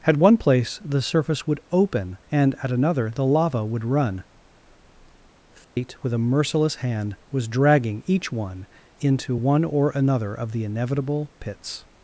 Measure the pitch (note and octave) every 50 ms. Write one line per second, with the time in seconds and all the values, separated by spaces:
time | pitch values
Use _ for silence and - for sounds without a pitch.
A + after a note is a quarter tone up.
0 | - - D#3 C#3+ E3 G3+ A3+ A3 - D3 C3 B2+ A#2+ - - - - C#3+ C#3+ C#3
1 | B2 - - E3 C#3+ - D#3 - - D#3 D3+ - _ _ - F3+ G3+ F#3+ - A2+
2 | F#2 F2+ F#2 - _ - D3 D3 C#3+ C3+ C3+ - - B2+ B2+ A#2+ C3+ E3 E3+ C#3
3 | A2+ A2 A2 - C3+ C3 C#3+ D#3 E3 E3 C3 A#2 G#2+ G#2+ A2+ A#2 A2+ A#2 C3 D3
4 | C#3 A2 F#2+ F#2 - _ _ - _ _ _ _ _ - - _ - - _ -
5 | - - - _ - - _ _ _ _ - - - _ _ B2 B2+ - - -
6 | - B2 A#2 A2+ A#2 A#2+ C3 D3 D3 - - D#3 D#3 D#3 - - - B2 A#2 G#2+
7 | G#2 G#2 G2 - - - C#3 C3+ A#2+ A2+ A2 B2+ C#3 D3 D3+ D3 A#2 A2+ G#2 A2
8 | - - F#3 F#3+ - - C#3 A2+ G#2 F#2+ F#2 F#2 G2 - - - - - _ -
9 | - C#3+ C3+ B2+ - - B2+ A2+ A#2 C3+ C#3+ D3+ E3 D#3 D3 D3 C#3 D3 - C#3+
10 | C3+ C3+ C3+ B2 A2 G2+ G#2+ A#2 A#2 A2 A2 A#2 A2 G#2 G#2 A2+ B2 B2 C#3 C#3+
11 | C3+ C#3 D3 D3 D3+ D3 _ _ - - G2+ - - - - - - - _ _